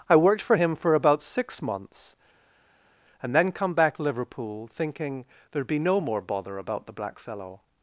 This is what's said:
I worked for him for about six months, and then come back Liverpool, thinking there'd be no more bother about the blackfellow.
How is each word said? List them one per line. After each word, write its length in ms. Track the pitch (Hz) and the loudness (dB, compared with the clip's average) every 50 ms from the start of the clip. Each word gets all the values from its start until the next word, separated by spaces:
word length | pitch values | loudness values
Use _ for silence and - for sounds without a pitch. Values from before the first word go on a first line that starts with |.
| - - | 4 6
I 60 | 175 | 6
worked 260 | 156 160 190 214 202 | 6 8 6 4 2
for 160 | - - 233 | 2 2 2
him 200 | 170 175 165 160 | 4 4 0 0
for 200 | - - 170 156 | 0 2 2 2
about 280 | 151 131 151 147 151 | 6 6 4 4 4
six 380 | - - - 247 240 - - - | 0 -4 -4 -4 -4 -4 -8 -6
months, 560 | - 123 101 98 98 - - - - - - _ _ _ _ _ _ _ _ _ _ _ _ _ _ _ _ _ _ _ _ _ | -4 -4 -4 -6 -8 -14 -16 -16 -16 -16 -18 _ _ _ _ _ _ _ _ _ _ _ _ _ _ _ _ _ _ _ _ _
and 120 | - 123 127 | -8 2 2
then 160 | 151 180 190 | 2 2 2
come 220 | 180 - 196 185 165 | 0 -2 -4 0 2
back 260 | 165 160 151 - - | 4 2 2 2 -2
Liverpool, 680 | 151 147 123 117 123 _ - - 117 107 107 107 113 | -4 -4 -2 -2 -6 _ -8 -10 -8 -8 -8 -10 -12
thinking 580 | 113 - - 165 156 147 - 160 143 135 131 120 _ _ - _ _ | -14 -6 -6 -6 -6 -6 -8 -8 -8 -8 -10 -12 _ _ -20 _ _
there'd 160 | - 151 131 | -6 -6 -4
be 120 | 117 156 151 | -2 -2 0
no 220 | 156 180 190 202 | 2 2 0 0
more 200 | 170 127 110 104 | 0 -2 -2 -4
bother 360 | 95 - 104 98 92 98 98 | -2 -4 -6 -4 -4 -6 -10
about 300 | 98 95 107 107 107 - | -8 -6 -6 -6 -6 -6
the 60 | - - | -10 -10
blackfellow. 680 | 110 107 101 - - - - 110 101 95 92 95 101 _ _ _ _ | -8 -8 -8 -10 -12 -14 -12 -12 -10 -12 -14 -16 -18 _ _ _ _